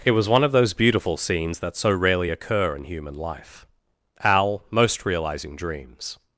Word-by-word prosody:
It 125 - +5
was 110 -2 +2
one 125 +5 +5
of 150 - +3
those 125 -6 +4
beautiful 115 +3 +2
scenes 85 -1 -3
that 85 -1 -7
so 110 - +1
rarely 90 -2 +1
occur 95 +2 -2
in 70 - -14
human 75 -4 -11
life, 80 0 -12 0.5
al 100 +1 +3
most 115 -1 +2
realizing 80 -5 -4
dreams. 70 -6 -9
90 Hz, 170 wpm, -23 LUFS, 80-110 Hz, 0.5 s, It